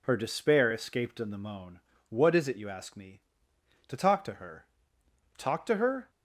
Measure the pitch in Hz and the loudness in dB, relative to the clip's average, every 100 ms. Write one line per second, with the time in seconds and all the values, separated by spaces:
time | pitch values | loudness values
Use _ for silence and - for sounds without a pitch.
0 | - 117 110 - - 151 120 113 - 127 | 0 0 0 -2 4 6 6 0 -4 -4
1 | 120 - 107 101 104 101 90 87 _ _ | -4 -6 -8 -8 -10 -12 -14 -20 _ _
2 | _ 110 160 170 139 104 104 92 - - | _ 4 4 4 0 -6 -8 -10 -12 -16
3 | 95 95 _ _ _ _ _ _ _ 131 | -18 -20 _ _ _ _ _ _ _ 0
4 | 190 196 - 98 90 80 _ _ _ _ | 2 2 -2 -12 -14 -16 _ _ _ _
5 | _ _ _ - 131 160 - 202 247 269 | _ _ _ -6 -4 -2 0 0 0 -2
6 | - _ | -10 _